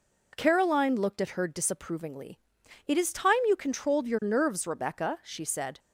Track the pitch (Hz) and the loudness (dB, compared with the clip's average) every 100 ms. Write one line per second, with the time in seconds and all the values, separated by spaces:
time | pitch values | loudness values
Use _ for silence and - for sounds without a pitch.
0 | _ _ _ - 302 349 370 294 269 247 | _ _ _ 0 4 4 4 2 2 2
1 | 196 - 190 - 180 165 - 185 - 165 | 0 -2 -4 -2 -4 -2 -4 -4 -6 -6
2 | 160 135 139 - _ _ _ - - 294 | -6 -10 -14 -16 _ _ _ -14 -2 0
3 | 349 - 381 466 466 381 277 254 294 285 | 0 2 4 4 4 2 0 -2 0 0
4 | 240 226 208 226 311 185 175 156 135 - | 0 -2 0 2 2 0 -4 -2 -4 -2
5 | 165 320 - - - - 135 143 _ | -4 -4 -10 -10 -6 -4 -6 -10 _